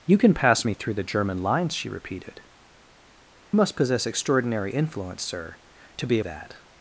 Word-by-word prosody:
"You 190 +4 +7
can 205 -1 +7
pass 120 -6 +4
me 115 -3 -1
through 110 +3 -5
the 100 - -3
German 95 -1 -2
lines?" 165 - 0
she 165 - -4
repeated. - - -12 1.1
"Must 210 -2 +4
possess 125 -5 +1
extraordinary 115 -4 0
influence, 125 -11 -4
sir, - - -6 0.4
to - - -4
be 120 -2 +2
that." 85 -6 -12
120 Hz, 160 wpm, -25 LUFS, 100-155 Hz, 1.1 s, You